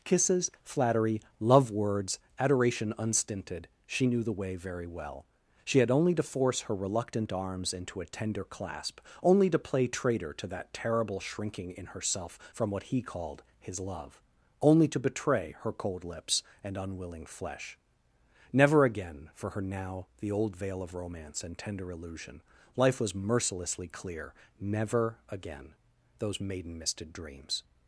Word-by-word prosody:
Kisses, 180 0 +5
flattery, 110 -5 +2 0.2
love 125 +2 +8
words, 100 -2 -1 0.2
adoration 120 -5 +3
unstinted, 100 -6 0 0.2
she 130 +4 +2
knew 120 -1 +2
the 115 - -2
way 95 -3 -5
very 90 -1 -8
well. 75 -5 -10 0.4
She 135 - +5
had 125 -1 +5
only 170 +7 +5
to 155 - +2
force 130 -3 +1
her 110 - -3
reluctant 110 +3 -2
arms 95 -1 -3
into 90 0 -8
a - - -8
tender 105 +4 -5
clasp, 95 - -7 0.2
only 190 +2 +7
to 160 -3 +3
play 130 -3 +1
traitor 120 -3 -1
to - - -8
that - - -10
terrible 115 -4 -1
shrinking 105 -4 -7
in 90 - -13
herself - - -2 0.2
from 110 -3 -1
what 100 -1 -4
he 130 +1 -1
called 80 -7 -9 0.2
his 90 +1 -8
love, 95 -2 -10 0.4
only 155 +1 +9
to - - -2
betray - - 0
her - - -3
cold 90 -3 -6
lips 85 -2 +1 0.2
and 100 -1 -7
unwilling 90 -4 -8
flesh. - - -9 0.8
Never 145 +2 +9
again 85 - -3
for 100 +3 -7
her 105 - -6
now 95 -1 -6
the 105 -1 -4
old 105 -1 0
veil 95 0 -6
of 90 -1 -9
romance 85 -4 -8
and 85 0 -11
tender 95 -3 -7
illusion. 85 -2 -12 0.4
Life 130 0 +5
was 105 -4 -1
mercilessly 95 -4 0
clear. 85 -3 -10 0.3
Never 110 +3 0
again 80 -9 -12 0.4
those 105 -5 -3
maiden 90 -4 -7
misted 80 0 -3
dreams! 70 -7 -5
100 Hz, 155 wpm, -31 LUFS, 90-115 Hz, 0.8 s, only